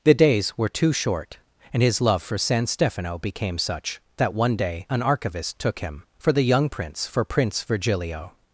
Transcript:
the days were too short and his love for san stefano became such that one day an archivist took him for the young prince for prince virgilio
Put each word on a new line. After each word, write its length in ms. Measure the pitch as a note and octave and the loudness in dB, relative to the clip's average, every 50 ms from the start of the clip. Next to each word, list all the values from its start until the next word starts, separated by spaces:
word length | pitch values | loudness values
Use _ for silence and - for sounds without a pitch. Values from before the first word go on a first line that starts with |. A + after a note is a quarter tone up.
| _ | _
the 120 | D3+ C#3+ | 6 8
days 420 | A#2+ D#3+ D3+ B2 G#2 G2 - - | 8 6 4 6 2 0 -4 -2
were 120 | - A2+ G#2 | -2 -2 -2
too 240 | - - E3 D#3+ C#3+ | 0 0 0 0 0
short 440 | - - A#2+ F#2 D#2+ D2+ _ - - _ _ _ _ _ - | 0 -2 -2 -4 -4 -6 _ -18 -20 _ _ _ _ _ -4
and 120 | - A#2 A#2+ | 0 2 2
his 180 | B2 G#2 - | 2 2 2
love 220 | B2 A2+ G2+ F2 - | 2 2 2 2 0
for 140 | - A2 | -6 -4
san 280 | G2 - - B2+ A#2 A#2+ | -4 0 0 0 0 0
stefano 540 | - - - E3 B2 - - F2+ F2 F2 E2+ | -2 0 0 0 0 0 -4 -8 -6 -8 -6
became 380 | - G#2 - - A2 F#2+ F2 | -6 -8 -6 -4 -4 -4 -4
such 440 | E2+ - - F2 D2+ - - - - _ _ _ | -4 -4 -4 -6 -6 -8 -10 -12 -12 _ _ _
that 160 | - C3+ G#2 - | -2 0 0 2
one 240 | A2 A#2 B2 A#2 | 0 0 0 2
day 300 | F#2+ G2+ F2 E2+ E2+ F2 | 0 -2 -4 -4 -8 -6
an 140 | - C3+ A#2+ | -4 -4 -2
archivist 580 | A#2+ B2 C#3+ - - G2+ F2 F2 D#2+ - - _ | 0 0 0 0 -2 -6 -6 -6 -8 -8 -10 _
took 200 | - A#2+ - - | -4 -4 -2 -2
him 260 | - D#2+ D2 D2 - _ _ | -8 -8 -8 -12 -18 _ _
for 140 | _ - D#3+ | _ 0 2
the 100 | C#3 C#3 | 2 2
young 280 | C3+ A#2+ B2 C3 D3+ C#3+ | 4 4 4 2 2 0
prince 360 | - - F#2 D2+ - - - | -2 -6 -8 -8 -8 -10 -12
for 180 | - - B2+ A2 | -4 -2 -2 -2
prince 380 | _ - D3+ C3 G#2 - - | _ 0 0 0 0 -2 -6
virgilio 720 | - - A#2 G2+ F#2 A#2 G2+ F2+ F2 E2 D#2+ D#2 D#2+ F2+ _ _ _ _ | -4 -2 -2 0 0 0 0 0 -2 -6 -8 -8 -10 -14 _ _ _ _